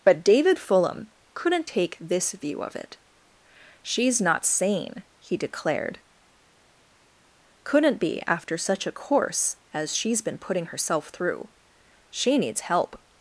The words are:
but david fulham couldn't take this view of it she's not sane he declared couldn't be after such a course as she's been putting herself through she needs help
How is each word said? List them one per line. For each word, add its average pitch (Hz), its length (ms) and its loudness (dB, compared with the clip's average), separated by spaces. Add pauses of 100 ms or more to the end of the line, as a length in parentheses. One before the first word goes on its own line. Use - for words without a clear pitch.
but 170 200 6
david 302 340 6
fulham - 540 0 (220)
couldn't 339 340 -2
take - 340 -2
this 175 340 -2
view 147 300 -8
of - 120 -8
it - 240 -14 (800)
she's 247 400 0
not 170 240 2
sane - 580 0 (160)
he - 180 -4
declared - 640 -4 (1600)
couldn't 294 360 4
be - 260 -2
after 170 320 -2
such - 280 -2
a 160 60 -4
course - 680 0 (140)
as 151 240 -4
she's 220 260 0
been - 160 -6
putting 180 280 -4
herself - 440 -2
through - 420 -4 (600)
she 269 280 2
needs 120 240 -2
help - 400 -2 (180)